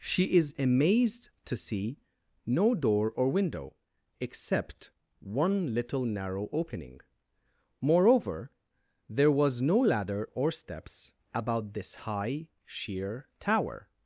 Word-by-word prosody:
She 185 +1 +1
is 160 -5 +5
amazed 195 - +3 0.2
to - - -3
see 110 +3 -3 0.4
no 190 - +3
door 110 - +2
or 130 +3 +1
window, 165 - -2 0.4
except - - -3 0.3
one 155 - 0
little 120 +2 -1
narrow 100 -2 -4
opening. 150 - -5 0.8
Moreover, 180 - +4 0.6
there 140 +7 +4
was 140 -4 +3
no 160 - +4
ladder 105 - +1
or 145 +5 +1
steps 160 0 -7 0.2
about 115 -2 -2
this 105 -3 -4
high, 120 +10 -4 0.2
sheer 100 +6 -6
tower. - - -1
130 Hz, 110 wpm, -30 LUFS, 105-165 Hz, 0.8 s, is